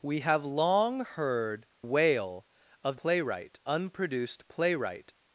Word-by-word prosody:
We 150 +1 -2
have 155 -1 +3
long 195 - +3
heard 115 - -3
wail 120 - +2 0.4
of 135 0 -2
playwright 170 +6 -1
unproduced 155 -6 -2
playwright. 170 +1 -1
155 Hz, 100 wpm, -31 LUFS, 125-175 Hz, 0.4 s, have